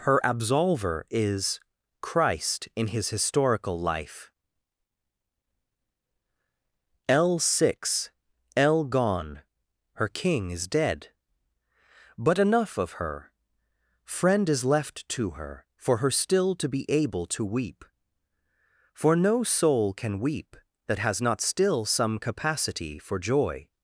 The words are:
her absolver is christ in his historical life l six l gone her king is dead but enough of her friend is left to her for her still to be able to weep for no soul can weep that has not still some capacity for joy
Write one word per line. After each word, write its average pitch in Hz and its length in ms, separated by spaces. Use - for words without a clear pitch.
her 139 220
absolver 117 840
is 101 500
christ - 720
in 113 140
his 107 220
historical 113 680
life 80 540
l 170 280
six - 760
l 151 300
gone 95 560
her 107 120
king 117 440
is 87 180
dead 131 380
but 156 200
enough 208 400
of 92 160
her 76 400
friend 190 420
is 135 160
left 143 460
to 101 220
her 71 340
for 120 220
her 131 120
still 185 460
to 147 140
be 135 180
able 117 380
to - 180
weep 107 400
for 160 240
no 220 260
soul 123 480
can 101 260
weep 120 380
that 101 140
has 107 200
not 120 220
still 175 420
some 110 340
capacity 107 800
for 95 220
joy 90 500